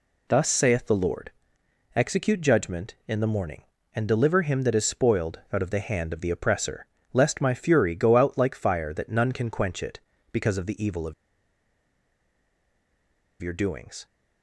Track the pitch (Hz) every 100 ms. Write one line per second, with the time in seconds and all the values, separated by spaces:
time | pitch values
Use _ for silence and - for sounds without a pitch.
0 | _ _ _ 123 156 - 131 120 - 104
1 | 90 - - _ _ _ _ _ _ -
2 | 123 185 - 208 143 110 104 87 101 -
3 | - 107 110 107 85 - _ _ _ -
4 | 107 110 147 185 151 135 123 110 - -
5 | 123 98 82 - _ 101 87 101 - 98
6 | 82 80 85 85 120 101 - - - _
7 | _ 117 147 - 135 120 - 160 90 85
8 | 113 120 135 - 127 - 104 87 78 78
9 | - 110 123 127 120 - 98 - - -
10 | _ _ _ 113 113 95 90 107 107 85
11 | 80 80 _ _ _ _ _ _ _ _
12 | _ _ _ _ _ _ _ _ _ _
13 | _ _ _ _ 87 87 101 67 - -
14 | - _ _ _